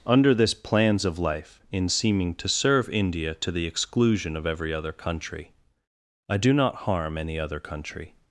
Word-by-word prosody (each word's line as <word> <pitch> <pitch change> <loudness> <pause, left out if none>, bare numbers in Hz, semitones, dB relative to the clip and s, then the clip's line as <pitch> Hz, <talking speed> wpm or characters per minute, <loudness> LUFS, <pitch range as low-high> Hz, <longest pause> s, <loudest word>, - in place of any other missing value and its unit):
Under 135 +3 +7
this 115 -3 +4
plans 110 -1 +2
of 90 -3 -2
life, 75 -3 -4
in 95 -2 -1
seeming 95 -2 +1
to - - -8
serve 135 +4 +3
India 85 -6 -2
to 80 - -3
the 85 -1 -3
exclusion 100 -2 +1
of 80 - -7
every 80 0 -3
other 80 0 -5
country 80 0 -8 0.8
I 100 - +2
do 125 +7 +4
not 135 -4 +3
harm 80 -3 -2
any 80 0 -6
other 75 -1 -5
country. 75 0 -11
90 Hz, 175 wpm, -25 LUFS, 80-110 Hz, 0.8 s, Under